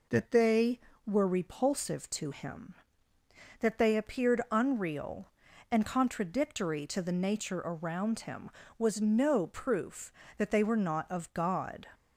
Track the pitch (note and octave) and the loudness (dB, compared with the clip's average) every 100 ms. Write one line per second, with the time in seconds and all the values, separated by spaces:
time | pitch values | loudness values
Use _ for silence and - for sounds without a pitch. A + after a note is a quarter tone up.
0 | _ A3+ - A#3 A3+ A3 A#3 B3 - _ | _ 0 4 4 6 4 2 -2 -10 _
1 | - G3+ F#3+ F#3 - - C4 C#4+ - E3+ | 0 2 2 0 -2 0 0 0 -4 -6
2 | - - D3 - C#3 - - - _ _ | -6 -8 -6 -8 -12 -12 -16 -20 _ _
3 | _ _ _ - - - A3+ - A3+ G#3+ | _ _ _ -20 -20 -2 -2 4 4 4
4 | G#3 - A#3+ A#3+ - A3 C4+ B3 F3 C#3+ | -2 0 2 2 2 0 2 0 -2 -4
5 | - - F#3+ _ - - - A3+ G#3+ C4 | -8 -10 -14 _ -20 -20 0 0 2 2
6 | C4 - F3+ G#3+ D4 - F3 D3+ D3 G3 | 2 0 -2 0 -2 -2 -2 -2 -4 -4
7 | F3 F3+ F#3+ G#3+ - F3 - E3 E3 F3 | -2 0 0 -2 -4 -4 -4 -6 -6 -4
8 | G#3+ A3 - G2+ G#3 - - - A3+ G#3 | -2 -4 -6 -10 -12 -18 -20 -2 -2 2
9 | G#3+ A3 D4 B3+ D#3 - - G3 - - | 2 4 4 2 0 -6 -2 -2 -2 -12
10 | - - - - G#3 G#3+ G#3+ A3+ F3+ D#3 | -18 -20 -20 -6 0 2 2 2 0 -2
11 | - F3+ E3 - E3+ F3 C3 - - - | -4 -8 -6 -2 0 -2 -4 -10 -16 -20
12 | _ | _